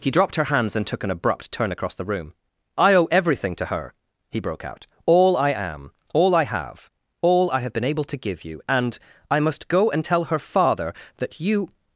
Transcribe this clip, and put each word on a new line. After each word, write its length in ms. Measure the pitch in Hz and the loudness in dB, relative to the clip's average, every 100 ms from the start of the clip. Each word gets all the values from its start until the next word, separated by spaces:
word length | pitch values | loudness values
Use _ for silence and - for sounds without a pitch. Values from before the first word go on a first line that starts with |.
He 100 | 139 | 0
dropped 240 | 147 190 | 2 2
her 100 | - | 0
hands 300 | 143 139 110 | 0 0 0
and 100 | 110 | -2
took 180 | 101 - | -4 -4
an 80 | 98 | -4
abrupt 400 | 90 120 - - | -2 -2 -2 -8
turn 200 | - 110 | -4 -4
across 240 | 87 90 | -2 -6
the 80 | - | -6
room. 300 | 92 101 78 _ _ _ _ - | -6 -6 -8 _ _ _ _ 2
"I 180 | 190 | 4
owe 100 | 190 165 | 4 4
everything 440 | 180 170 131 98 87 | 2 2 -2 -2 -4
to 100 | 87 | -4
her," 280 | 87 67 _ _ _ _ | -4 -6 _ _ _ _
he 100 | 113 | -6
broke 240 | 87 80 | -4 -6
out, 220 | 69 - - _ - | -10 -14 -20 _ 4
"all 300 | 175 185 175 | 6 6 4
I 140 | 143 | 0
am, 420 | 110 92 73 69 _ _ | 0 -4 -8 -14 _ _
all 200 | 151 185 | 2 4
I 120 | 175 127 | 2 2
have, 440 | 107 65 - - _ _ _ | -4 -6 -14 -20 _ _ _
all 300 | 175 180 180 | 2 4 2
I 80 | 131 | 0
have 140 | 123 | -2
been 100 | 113 | -2
able 220 | 123 151 143 | -2 -2 -4
to 100 | 135 | -6
give 280 | 107 87 82 | -6 -6 -10
you 160 | 78 - | -10 -2
and 300 | 131 123 - - _ _ | 0 0 -4 -16 _ _
I 100 | 147 | 0
must 280 | 151 - - | 0 -2 0
go 220 | 175 220 | 2 2
and 160 | 156 | 0
tell 220 | - 175 | 0 -2
her 140 | 165 156 | 0 -4
father 540 | - 196 160 98 82 - - _ | 0 2 2 0 -4 -8 -20 _
that 240 | 123 - | -8 -4
you...." 300 | 175 208 196 _ _ | -2 -2 -4 _ _